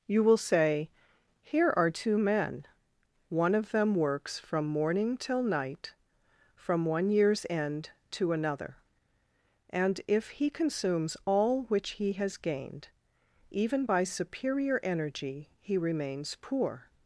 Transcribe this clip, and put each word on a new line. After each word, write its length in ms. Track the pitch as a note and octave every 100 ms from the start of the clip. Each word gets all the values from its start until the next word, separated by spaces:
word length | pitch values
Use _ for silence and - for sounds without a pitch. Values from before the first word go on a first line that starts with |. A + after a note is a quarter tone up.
| -
You 160 | G#3
will 140 | A3 A3+
say, 520 | - F3 D#3 D3+ D#3+ _ _ _ _ _
"Here 300 | - D4 E4+
are 160 | - E3+
two 280 | - A3+ G#3
men. 500 | G3+ G#3 E3 C3 - _ _ _ _ _ _
One 260 | D#3+ E3+
of 160 | G#3+ G#3
them 240 | A3 G#3+
works 440 | G3 D3+ C#3+ - -
from 280 | - D#3+ D3+
morning 500 | D3+ D#3 F3+ A3+ B3+
till 260 | - B3+
night, 520 | A#3+ D#3 C3+ D3 - _ _ _ _ _ _
from 300 | _ - E3+
one 260 | E3 D#3+ G3
year's 340 | G#3 G#3 G#3 -
end 420 | E3+ D3 D3+ D#3+ _ _
to 220 | - F3
another; 440 | D#3+ D#3 C#3+ - - _ _ _ _ _ _ _ _ -
and 320 | F3+ F#3+ F#3 -
if 220 | G#3 -
he 200 | - D4
consumes 680 | - D#4+ - F#3 E3+ D#3+ -
all 380 | - G3 A3 C4
which 380 | A#3+ G#3 - -
he 120 | G3+
has 240 | F#3+ G3 -
gained, 520 | E3 C3+ C3 C#3+ - _ _ _ _ _ _
even 360 | G3 A3+ C#4
by 180 | B3+ F#3
superior 760 | F#3 - E3+ - C4 C#4 C#4 C4
energy, 680 | F#3 E3+ D3+ - C#3 C#3 D3+ _
he 180 | - F#3+
remains 580 | E3 D#3+ C#3 C3+ C#3 -
poor. 480 | - C4+ F3 A#2+ - _